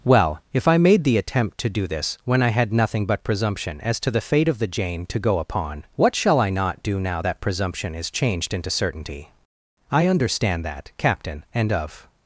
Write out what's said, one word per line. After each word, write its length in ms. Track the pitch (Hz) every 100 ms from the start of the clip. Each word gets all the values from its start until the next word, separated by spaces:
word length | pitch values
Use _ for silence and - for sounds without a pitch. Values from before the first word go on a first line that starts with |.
Well, 380 | 127 123 82 78 _
if 160 | 131 -
I 120 | 165
made 240 | 175 202
the 140 | 139 113
attempt 420 | - 131 107 -
to 100 | 117
do 160 | 101
this 320 | 92 78 - -
when 160 | - 127
I 80 | 120
had 240 | 110 117
nothing 320 | 113 113 110
but 180 | 98 104
presumption 560 | - 104 107 101 92 76
as 180 | 113 117
to 100 | -
the 120 | 110
fate 260 | - 147 160
of 100 | 117
the 100 | 104
Jane 380 | 98 92 85 90
to 120 | 113
go 180 | 110 92
upon, 480 | 80 - 76 73 -
what 200 | - 214
shall 240 | - 214 147
I 100 | 101
not 320 | 95 95 -
do 180 | - 98
now 220 | 92 85
that 220 | 90 87
presumption 540 | 107 90 92 - 90
is 160 | 80 82
changed 420 | - 127 87 -
into 180 | 95 -
certainty?" 600 | - 92 80 76 71 71 _ _ _ _ _ _
"I 140 | 143
understand 580 | 180 185 117 - 110 85
that, 280 | 80 69 - -
captain, 480 | 139 101 - 76 -
and 220 | 123 110
of 340 | 92 76 - - _